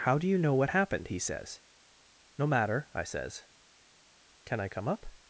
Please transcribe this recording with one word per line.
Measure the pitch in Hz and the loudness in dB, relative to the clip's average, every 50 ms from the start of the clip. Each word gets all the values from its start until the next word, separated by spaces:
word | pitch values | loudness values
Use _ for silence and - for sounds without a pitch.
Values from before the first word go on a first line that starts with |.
| - | 4
"'How | 131 131 | 4 2
do | 151 170 | 4 4
you | 185 196 180 | 2 2 4
know | 165 147 135 | 4 4 6
what | 131 135 135 | 4 4 4
happened?' | - 190 196 - - 85 85 - | 4 2 2 2 -2 -4 -4 -4
he | 95 90 | -4 -4
says. | - - 78 - - - - - - - - _ _ _ _ _ _ - _ - - - - | -2 -4 -4 -6 -8 -12 -14 -18 -20 -20 -20 _ _ _ _ _ _ -20 _ -20 -20 -18 -4
"'No | - 143 | -2 0
matter,' | 151 151 120 110 104 107 135 147 - - | 2 4 2 2 2 0 -2 -2 -4 -6
I | - 85 | -6 -6
says; | - - 76 64 64 - - - - - - _ - _ - - - _ - _ - - - - - - _ - | -4 -4 -6 -6 -6 -10 -12 -16 -18 -20 -20 _ -20 _ -20 -20 -20 _ -20 _ -20 -20 -20 -20 -20 -20 _ -10
'can | - 123 110 | -8 -6 -4
I | 98 | -4
come | 98 - 110 101 | -4 -6 -4 -4
up?' | 135 196 - - - - - _ | -4 -4 -4 -6 -14 -14 -14 _